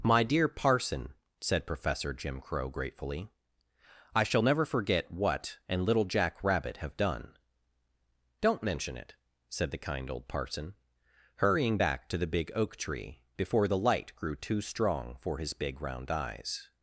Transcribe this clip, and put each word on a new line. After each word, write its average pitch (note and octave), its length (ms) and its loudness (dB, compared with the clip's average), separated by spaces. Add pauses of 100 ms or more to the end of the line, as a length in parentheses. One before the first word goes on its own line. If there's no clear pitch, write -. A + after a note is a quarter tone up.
"My A2+ 200 6
dear D3 240 4
Parson," E2 640 2 (280)
said - 260 0
Professor C#2+ 440 -2
Jim C2+ 300 -6
Crow C2+ 280 -4
gratefully, C#2 600 -6 (880)
"I A2 80 4
shall A2 180 4
never D3 240 4
forget G2+ 460 0
what F2 480 -2 (100)
and F2+ 160 2
Little A2 200 4
Jack F#2 380 -2
Rabbit F#2+ 340 0
have - 200 -8
done." C2+ 400 -2 (1040)
"Don't A3 220 2
mention D2+ 340 -2
it," - 180 -14 (320)
said - 220 -2
the - 80 -6
kind C2+ 320 -4
old B1+ 180 -6
Parson, D2+ 460 -6 (600)
hurrying A2 420 4
back E2+ 360 0
to F2+ 80 -2
the E2+ 100 0
Big E2 260 0
Oak - 220 -2
Tree - 480 -8 (120)
before G#2 300 2
the F#2+ 120 2
light G#2+ 360 2
grew D2+ 220 -4
too G#2+ 240 -2
strong C#2 580 -2
for D2 200 -4
his D2+ 140 -4
big C2+ 280 -6
round C2 320 -4
eyes. - 560 -6 (140)